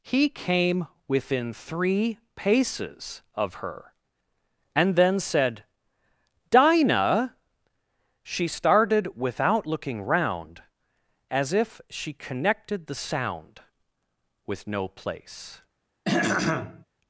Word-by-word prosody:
He 280 +3 +2
came 180 - 0 0.2
within 135 -3 -1
three 190 - -1 0.2
paces 230 +5 -1
of - - -3
her - - -10 0.8
and 190 +1 +4
then 180 +2 +5
said, 125 - 0 0.9
"Dinah!" 260 - +5 0.9
She 175 - -2
started 215 - +3
without 140 - 0
looking 150 -8 -5
round, 90 - -1 0.7
as 140 +5 -1
if 220 +2 0
she 155 - -7
connected 195 - -3
the 140 - -7
sound 120 - -5 0.8
with - - -8
no 100 -2 -3
place. 95 - -11
175 Hz, 90 wpm, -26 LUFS, 130-210 Hz, 0.9 s, then